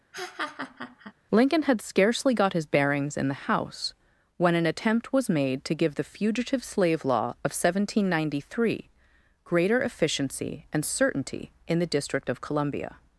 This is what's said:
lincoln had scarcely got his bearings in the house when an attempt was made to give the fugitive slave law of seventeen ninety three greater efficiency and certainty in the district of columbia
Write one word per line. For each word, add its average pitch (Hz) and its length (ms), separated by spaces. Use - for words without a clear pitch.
lincoln 269 300
had 247 180
scarcely 233 540
got 196 200
his 165 120
bearings 143 500
in 135 120
the 139 180
house - 480
when 170 200
an 170 100
attempt 220 460
was 262 180
made 139 340
to 165 120
give 151 180
the - 80
fugitive 240 640
slave 170 400
law 120 300
of 143 100
seventeen 196 540
ninety 156 440
three 220 380
greater 185 360
efficiency - 920
and 151 120
certainty - 680
in 165 100
the 170 80
district 143 420
of 123 120
columbia 147 600